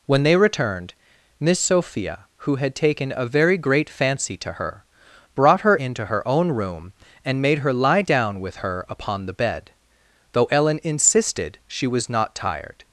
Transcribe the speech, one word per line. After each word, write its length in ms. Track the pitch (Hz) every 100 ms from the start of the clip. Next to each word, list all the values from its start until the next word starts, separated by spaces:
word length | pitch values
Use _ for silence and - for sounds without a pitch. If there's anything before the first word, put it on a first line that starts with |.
| -
When 160 | 139
they 120 | 147
returned, 600 | 180 208 - 120 92 90 _ _ _ _ _
Miss 200 | 151 180
Sophia, 640 | - 180 - 120 87 87 - _
who 180 | -
had 180 | 139 139
taken 400 | - 156 147 135
a 120 | - 120
very 300 | 147 165 190
great 320 | 143 139 151
fancy 460 | - 135 135 - 95
to 160 | -
her, 320 | - 82 - _ _ _ - _
brought 260 | - 139 185
her 140 | 214
into 340 | 185 131 120 104
her 200 | 104 -
own 260 | 143 175
room 400 | 123 95 82 90 _ - _
and 160 | 135 135
made 180 | 139 151
her 140 | 139
lie 300 | 123 135 180
down 380 | 196 139 110 98
with 160 | 92 -
her 280 | 98 90 -
upon 380 | 107 - 98 95
the 60 |
bed, 400 | 90 117 80 - _ _ _ _ _ _
though 140 | 123 120
Ellen 320 | 143 151 156
insisted 760 | 165 151 - 214 - - 80 - _
she 200 | - 127
was 220 | 123 113
not 260 | 117 107
tired. 500 | - 101 76 - - -